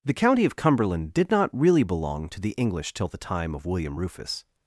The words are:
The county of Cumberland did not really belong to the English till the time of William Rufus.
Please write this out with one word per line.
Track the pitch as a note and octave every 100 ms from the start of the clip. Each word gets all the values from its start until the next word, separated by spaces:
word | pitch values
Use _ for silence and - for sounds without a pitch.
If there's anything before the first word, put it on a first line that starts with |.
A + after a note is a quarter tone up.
The | C3
county | C3+ A#3 C4
of | F#3
Cumberland | - D#3+ B2+ G#2 E2+ D#2+
did | D#3+ F#3
not | G#3 F#3+
really | B2 E3+ E3+
belong | F#2+ E2+ D2+ D2 D#2+
to | -
the | G#2 -
English | A#2+ F2 D2
till | - F#2
the | -
time | - F2+ E2
of | D2 E2
William | F2+ D2+ D2
Rufus. | F2+ - - - _ _